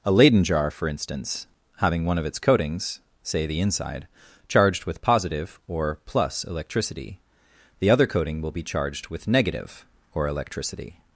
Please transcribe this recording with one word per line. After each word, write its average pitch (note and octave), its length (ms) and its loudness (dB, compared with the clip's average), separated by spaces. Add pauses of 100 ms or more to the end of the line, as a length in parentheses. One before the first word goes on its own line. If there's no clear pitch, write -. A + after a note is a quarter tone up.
A G2+ 80 2
Leyden A2 320 8
jar, D2+ 280 2
for - 160 -6
instance, - 580 -8 (320)
having E2+ 280 0
one F2 120 2
of D#2 80 -2
its D2+ 140 -6
coatings F2 600 0 (200)
(say D#2+ 240 -2
the D#2 140 -4
inside) C#2 480 -4 (400)
charged G2+ 380 2
with - 160 -8
positive F#2 680 0
or D#2 400 -4
plus - 360 -2
electricity, D#2 760 -6 (600)
the G2 120 4
other B2 160 6
coating D#2 340 -2
will D#2 100 -4
be E2 120 -8
charged C#2+ 460 -6
with - 180 -8
negative G2+ 580 -2 (260)
or D2+ 160 -2
electricity. - 760 -8 (140)